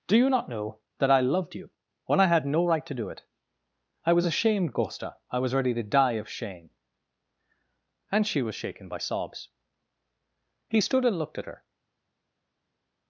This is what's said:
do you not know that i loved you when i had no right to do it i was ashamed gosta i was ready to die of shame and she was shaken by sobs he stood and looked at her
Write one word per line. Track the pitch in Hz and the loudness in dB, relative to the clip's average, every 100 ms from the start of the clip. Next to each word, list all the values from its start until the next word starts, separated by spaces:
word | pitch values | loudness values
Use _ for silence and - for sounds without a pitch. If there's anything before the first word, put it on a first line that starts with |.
| - | 4
do | 220 | 4
you | 262 | 4
not | 254 - | 0 -2
know | 113 107 - _ _ | -6 -6 -8 _ _
that | 135 | 4
i | 135 | 4
loved | 127 175 170 | 4 0 -2
you | - 170 _ _ _ | -10 -12 _ _ _
when | - 156 | 0 2
i | 185 | 4
had | 170 | 4
no | 135 156 | 2 0
right | 175 160 | 2 0
to | - | -2
do | 127 101 | -6 -4
it | 82 _ _ _ _ _ _ _ _ | -8 _ _ _ _ _ _ _ _
i | - | 0
was | 175 | 2
ashamed | 170 - 226 208 165 | 2 0 0 0 0
gosta | 120 104 - 87 - _ | 0 -2 -4 -10 -12 _
i | 127 | -2
was | 127 | 0
ready | 135 127 | 0 0
to | 117 | -2
die | 107 139 131 | 0 2 2
of | 113 104 | -2 -6
shame | - 107 90 82 _ _ _ _ _ _ _ _ _ _ _ _ _ _ | -10 -10 -10 -18 _ _ _ _ _ _ _ _ _ _ _ _ _ _
and | 208 | 0
she | 208 147 | 0 0
was | 113 | -2
shaken | - 101 - 92 | -4 -8 -8 -10
by | 87 | -8
sobs | - 107 87 - - _ _ _ _ _ _ _ _ _ _ _ _ | -4 -4 -4 -8 -18 _ _ _ _ _ _ _ _ _ _ _ _
he | 220 | 0
stood | - 262 | 2 0
and | 247 180 | 0 -2
looked | 156 - | -4 -6
at | 85 | -10
her | - _ _ _ _ _ _ _ _ _ _ _ _ _ _ | -14 _ _ _ _ _ _ _ _ _ _ _ _ _ _